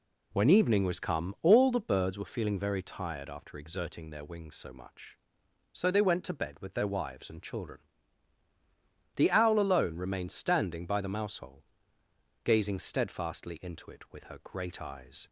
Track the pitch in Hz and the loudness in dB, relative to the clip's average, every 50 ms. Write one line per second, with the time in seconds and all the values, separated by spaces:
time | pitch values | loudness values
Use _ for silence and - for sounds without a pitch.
0 | _ _ _ _ _ _ - 98 104 127 180 220 185 123 110 98 98 92 87 - | _ _ _ _ _ _ 2 4 6 8 8 8 8 6 4 4 4 2 0 -2
1 | - - 87 80 85 92 101 _ - 170 208 247 262 262 226 240 - - 104 95 | 0 0 0 0 0 -4 -6 _ 6 8 8 8 8 4 2 -2 0 2 2 2
2 | 92 92 92 101 98 - - 120 110 104 101 90 95 101 101 95 90 - - - | 2 0 -2 -4 -8 -6 -4 -2 0 0 0 0 0 -2 -2 -2 -4 -6 -8 -6
3 | 95 85 80 71 71 71 71 76 _ - - 73 76 80 - 95 90 - - - | -6 -6 -4 -6 -8 -8 -10 -12 _ -12 -12 -12 -10 -6 -4 -4 -4 -4 -6 -10
4 | 80 78 78 76 76 76 85 85 82 78 - - - 67 64 65 58 - _ - | -10 -10 -10 -10 -10 -8 -10 -10 -10 -10 -10 -10 -10 -10 -12 -14 -16 -16 _ -20
5 | - - - _ _ _ _ _ _ _ _ _ _ _ _ - - 180 180 202 | -20 -20 -20 _ _ _ _ _ _ _ _ _ _ _ _ -2 0 2 4 4
6 | 214 190 170 180 - - 147 139 - 71 - - 92 98 _ 120 107 101 98 95 | 4 4 4 2 0 -4 -4 -4 -4 -6 -6 -10 -10 -6 _ 0 0 0 0 -2
7 | 80 67 65 65 - - 80 85 - - - 110 90 76 71 - _ _ _ _ | -2 -4 -8 -12 -12 -12 -12 -10 -10 -6 -6 -6 -6 -6 -12 -16 _ _ _ _
8 | _ _ _ _ _ _ _ _ _ _ _ _ _ _ _ _ _ _ _ _ | _ _ _ _ _ _ _ _ _ _ _ _ _ _ _ _ _ _ _ _
9 | _ _ _ - 147 185 180 208 233 226 220 214 196 196 185 160 107 85 80 85 | _ _ _ 2 2 4 6 4 4 6 4 4 4 4 4 4 4 2 0 -2
10 | 90 95 98 95 90 90 - - - - 180 156 113 90 - 82 87 87 101 104 | -2 -2 -2 -2 -2 -2 -4 -2 0 2 2 2 2 0 -4 -6 -4 -2 -2 0
11 | 98 95 98 107 107 104 - - - 67 69 69 _ _ _ _ _ _ _ _ | 0 -2 -4 -4 -4 -6 -8 -10 -12 -14 -16 -20 _ _ _ _ _ _ _ _
12 | _ _ _ _ _ _ _ _ _ - 113 110 101 101 98 90 - - - 135 | _ _ _ _ _ _ _ _ _ 4 4 4 4 2 -2 -2 -4 -2 -2 -2
13 | 120 101 - - 85 82 80 - - 90 85 - - 87 85 - - - 71 - | -2 -2 -2 -6 -6 -4 -6 -8 -10 -10 -10 -8 -8 -8 -8 -8 -12 -16 -16 -16
14 | - _ - 76 - - 73 69 _ - - 95 92 90 - - 80 71 69 67 | -18 _ -16 -16 -14 -14 -16 -16 _ -10 -6 -4 -4 -4 -6 -8 -8 -10 -10 -12
15 | 64 67 - - - - | -14 -12 -12 -12 -12 -10